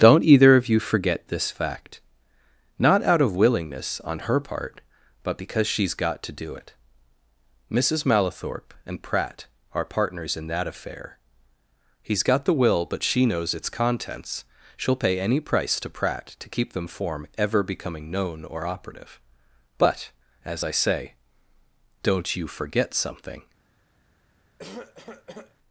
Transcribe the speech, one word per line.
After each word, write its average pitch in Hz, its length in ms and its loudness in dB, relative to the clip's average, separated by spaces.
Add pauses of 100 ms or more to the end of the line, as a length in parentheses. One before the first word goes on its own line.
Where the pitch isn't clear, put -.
Don't 127 220 10
either 135 320 10
of 127 120 2
you 110 120 2
forget 92 480 -2
this - 240 -4
fact. - 500 -8 (800)
Not 151 240 4
out 170 180 2
of 107 140 2
willingness 87 680 0
on 80 220 -6
her 127 140 2
part, - 420 -8 (400)
but 87 160 -4
because 107 300 -2
she's 95 260 -2
got 85 300 -4
to - 80 -10
do 78 240 -10
it, - 180 -18 (960)
Missus 147 340 0
Mallathorpe 98 720 0 (100)
and 90 200 -8
Pratt - 420 -4 (280)
are - 240 -4
partners 87 380 -2
in 80 120 -8
that 85 180 -2
affair. - 540 -12 (840)
He's - 220 -2
got 131 220 2
the 180 140 4
will 98 280 4
but - 160 -4
she 127 240 2
knows 85 260 -2
its - 160 -6
contents. - 760 -4 (320)
She'll - 200 0
pay 92 240 0
any 110 200 2
price 104 420 -2
to - 80 -8
Pratt - 500 -6
to - 100 -16
keep - 240 -4
them 87 140 -4
form 78 400 -6 (100)
ever 107 240 2
becoming 85 480 -6
known 87 340 -4
or 80 220 -8
operative. - 540 -10 (580)
But, - 320 2 (360)
as 82 200 -6
I 78 100 -4
say, 80 420 -2 (880)
don't 95 340 -2
you 85 100 -6
forget 76 460 -4
something!" - 540 -8 (2250)